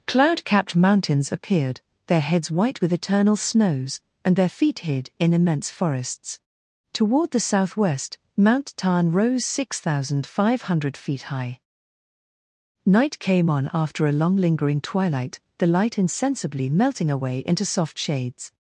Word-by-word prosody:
Cloud 290 +6 +3
capped 200 -2 +1
mountains 175 -6 +3
appeared, 160 - -2 0.3
their 175 -3 +4
heads 160 +2 0
white 195 +11 0
with 175 -1 +1
eternal 200 +4 +2
snows, 165 - 0 0.3
and 180 -1 +4
their 190 -1 +3
feet 300 - -1
hid 135 -6 -5
in 170 0 +3
immense 170 -3 +1
forests. 135 -10 -4 0.5
Toward 270 +9 +2
the 240 - +1
southwest, 190 -6 -1 0.2
Mount 225 +7 +3
Tarn 175 -3 +1
rose 235 +6 +2
six 275 - -3
thousand 140 -4 -2
five 225 +5 0
hundred 150 -6 -2
feet 140 -5 -6
high. 130 -2 -7 1.3
Night 230 +10 +4
came 180 -3 +2
on 145 -2 0
after 155 -1 -1
a 145 - +1
long 165 +6 +2
lingering 155 -5 +1
twilight, 145 -8 -3 0.2
the 180 - +1
light 195 +7 +1
insensibly 180 - -2
melting 185 - +1
away 130 -1 -3
into 175 +4 0
soft 180 -5 -2
shades. 130 -6 -5
175 Hz, 145 wpm, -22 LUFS, 145-205 Hz, 1.3 s, their